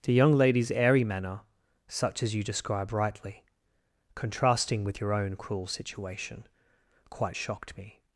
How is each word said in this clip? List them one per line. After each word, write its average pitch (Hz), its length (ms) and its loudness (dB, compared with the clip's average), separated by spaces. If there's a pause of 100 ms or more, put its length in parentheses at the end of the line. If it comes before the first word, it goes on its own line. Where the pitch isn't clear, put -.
The 123 100 2
young 135 200 8
Lady's 131 380 4
airy 123 320 6
manner 95 380 -4 (460)
such - 360 -4
as 107 100 -2
you 107 100 -2
describe 98 480 -4
rightly, 104 520 -4 (720)
contrasting 113 680 0
with 101 180 -4
your 104 100 -2
own 101 240 0
cruel 95 320 -6
Situation - 800 -10 (640)
quite 110 280 -4
shocked - 420 -8
me. 98 260 -18 (120)